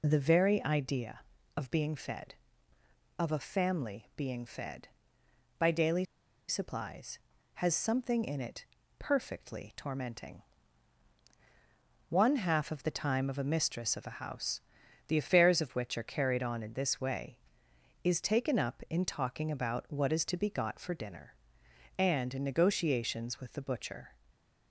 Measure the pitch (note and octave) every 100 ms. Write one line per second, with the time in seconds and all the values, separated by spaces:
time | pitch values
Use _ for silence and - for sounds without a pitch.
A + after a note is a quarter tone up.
0 | D3+ D3 C#3 E3+ G3 G#3 - D3+ C3+ C3+
1 | A2+ - - - _ - C3 D#3+ D3+ D3+
2 | - A#2 - - _ _ _ _ _ _
3 | _ - E3 D3+ - G3 F#3 F3+ A#2 G2+
4 | - - C3+ B2 A#2+ - E2 C#2 - _
5 | _ _ _ _ _ _ E3+ E3 D#3+ F3
6 | F#3 _ _ _ - - F3+ A#2 G#2+ -
7 | - - _ _ _ - F3+ - - B3
8 | B3 A#3+ - C#3+ B2 - - _ _ _
9 | - C#4+ - F#3 - - G2+ - C#3+ C3+
10 | B2 A#2 - - _ _ _ _ _ _
11 | _ _ _ _ _ _ _ _ _ _
12 | _ E3+ A#3 C#4+ F3+ D#3 - D3+ D#3 -
13 | D3 C3 C3+ C3+ C#3 D#3+ - - A#2 -
14 | A2+ A2+ - A2+ - - _ - - -
15 | - D#3 - F3+ F3 E3+ D3+ B2+ B2 -
16 | - - C3 B2 B2 A#2 A2 A#2 C3+ -
17 | C3 A2 - - _ _ _ _ _ _
18 | F3+ E3+ - A3 B3 A#3+ A#2+ - - E3
19 | F3+ - B2 - D#3 C#3+ A#2+ B2 - C#3+
20 | C#3 D#3+ - E3+ G#3 - A2 - - E3+
21 | G#2 F2+ - - _ _ - - - -
22 | F#3+ D3 B2+ C3+ C#3 C3+ F3+ - D#3+ B2+
23 | A#2 A#2 A#2 - B2 - C3+ B2 - A#2+
24 | B2+ - _ _ _ _ _